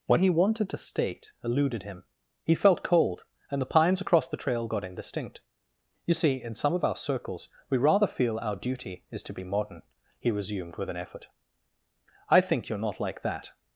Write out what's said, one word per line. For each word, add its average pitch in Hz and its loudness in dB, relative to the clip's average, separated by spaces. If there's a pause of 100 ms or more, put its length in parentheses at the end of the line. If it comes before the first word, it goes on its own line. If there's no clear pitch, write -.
What 120 4
he 185 4
wanted 190 2
to - -6
state - -6 (120)
eluded 123 0
him. 95 -10 (380)
He 160 4
felt 185 4
cold 139 2 (260)
and 139 -2
the 131 0
pines 175 4
across - 2
the - -6
trail 117 -2
got 104 -2
indistinct. 101 -8 (640)
"You 175 2
see, 135 2
in 117 -8
some 147 0
of 170 0
our 104 0
circles - -6 (200)
we 131 2
rather 170 4
feel 117 0
our 110 -2
duty 110 -6
is 110 -6
to - -10
be 95 -8
modern," 95 -4 (360)
he 120 0
resumed 98 -4
with 98 -4
an 87 -6
effort. 87 -10 (1040)
"I 180 6
think 147 -4
you're 104 -4
not 104 -4
like 95 -4
that. 92 -6 (240)